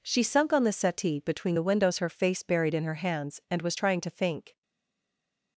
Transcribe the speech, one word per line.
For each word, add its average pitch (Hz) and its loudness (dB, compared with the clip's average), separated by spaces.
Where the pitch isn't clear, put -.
She - 0
sunk 294 2
on 277 4
the 220 4
settee 175 -2
between 170 -2
the 165 2
windows, 190 2
her 170 -2
face 185 -2
buried 165 0
in 160 -2
her 156 -4
hands, 156 -6
and 175 -2
was 170 -2
trying 190 0
to 170 -6
think. - -4